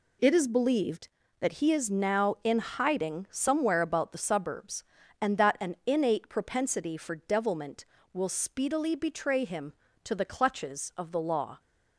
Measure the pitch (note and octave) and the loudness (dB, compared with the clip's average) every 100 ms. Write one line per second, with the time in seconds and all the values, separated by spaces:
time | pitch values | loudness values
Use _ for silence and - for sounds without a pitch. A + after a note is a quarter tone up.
0 | _ _ B3+ E4+ C4 A#3 B3 A#3+ F3 E3 | _ _ 4 6 4 2 4 2 0 -6
1 | - _ _ _ F3 F3 D4 D#4 A3+ G3 | -14 _ _ _ -4 2 2 2 0 0
2 | G3 G3 G3+ G#3 A3+ A3+ - - D4+ C#4 | 2 2 2 2 0 0 0 -2 0 0
3 | D#3+ D#3 G3 - - D4 A#3+ E3+ E3 E3 | -2 -6 -8 -2 0 2 4 2 2 0
4 | D3+ D#3 - G#3 F3 - - - _ _ | -2 -6 0 0 0 -10 -10 -12 _ _
5 | - _ G#3 G3+ G#3 - F3+ - - D4 | -20 _ -2 4 4 4 -6 -4 0 2
6 | C4 G#3+ - - - B3 C4 F#3+ E3+ D#3+ | 2 0 0 -6 -2 -2 -2 -2 -4 -8
7 | - E3 - G#3 A3+ E3 C#3+ - - _ | -8 -10 -2 0 0 -4 -6 -12 -20 _
8 | _ F3+ F#3 - - - C4+ D#4 D#4+ D4+ | _ -4 -2 -2 -4 -2 -2 0 -2 -2
9 | D#4+ - C#4+ C4 A3+ E3+ C#3+ - _ _ | -4 -4 -2 -2 -2 -6 -10 -16 _ _
10 | - G3 G3 - C4 - C#3 C#3 - - | -6 -4 -4 0 0 0 -10 -8 -10 -10
11 | E3 E3+ D#3+ D#3 A2+ C3 _ _ _ | -4 -4 0 -2 -2 -10 _ _ _